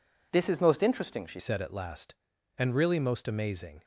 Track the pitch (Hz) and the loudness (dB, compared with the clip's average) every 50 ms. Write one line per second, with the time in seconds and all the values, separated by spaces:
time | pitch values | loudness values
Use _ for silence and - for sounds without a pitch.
0 | _ _ _ _ _ _ - 175 175 - 175 147 180 165 143 - 196 226 247 - | _ _ _ _ _ _ 0 2 2 2 0 6 6 6 6 6 4 2 2 0
1 | 185 - - 113 90 - - 92 - - 110 95 95 - - 98 92 87 78 - | -4 -6 -6 -8 -8 -8 -8 -6 -2 -2 -2 -2 -4 -6 -6 -8 -6 -6 -8 -10
2 | - - - _ _ _ _ _ _ _ _ - 127 127 120 139 160 175 175 160 | -12 -14 -16 _ _ _ _ _ _ _ _ -2 -2 0 2 2 2 2 2 0
3 | 135 123 123 - - - 107 107 107 104 101 87 90 82 76 78 _ | 0 0 -2 -2 -2 -4 -4 -2 -2 -2 -4 -6 -8 -12 -16 -18 _